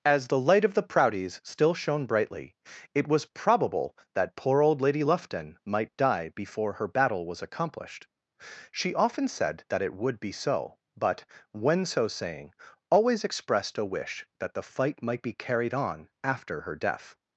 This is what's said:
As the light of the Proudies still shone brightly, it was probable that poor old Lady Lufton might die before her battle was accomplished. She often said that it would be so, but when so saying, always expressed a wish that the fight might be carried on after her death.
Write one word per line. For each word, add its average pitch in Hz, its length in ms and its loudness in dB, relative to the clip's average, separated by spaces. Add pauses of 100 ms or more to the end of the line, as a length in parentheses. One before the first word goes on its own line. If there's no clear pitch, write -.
As 143 240 4
the 139 100 2
light 185 260 6
of 202 80 0
the 208 80 2
Proudies 107 600 0
still 160 320 2
shone 147 320 -2
brightly, 107 480 -2 (400)
it 143 120 2
was 147 200 2
probable 113 680 2 (200)
that 92 200 0
poor 135 280 4
old 151 180 4
Lady 143 220 2
Lufton 92 640 -2
might 104 320 -2
die 101 320 0
before 104 420 -4
her 104 160 -4
battle 107 380 0
was 87 160 -8
accomplished. - 680 -8 (640)
She - 220 -4
often 240 340 2
said - 400 -2
that 95 140 0
it 95 100 0
would 113 260 -4
be 98 140 -6
so, 95 460 -4 (180)
but 104 300 0 (260)
when 151 320 2
so 127 240 0
saying, 78 460 -10 (360)
always 220 360 4
expressed - 520 -2
a 110 80 0
wish 95 400 -6 (140)
that - 160 -6
the 98 80 -4
fight 139 400 -4
might 120 200 -4
be 117 100 -6
carried 120 420 -2
on 90 360 -6 (120)
after 127 380 -4
her 82 160 -8
death. - 400 -6 (200)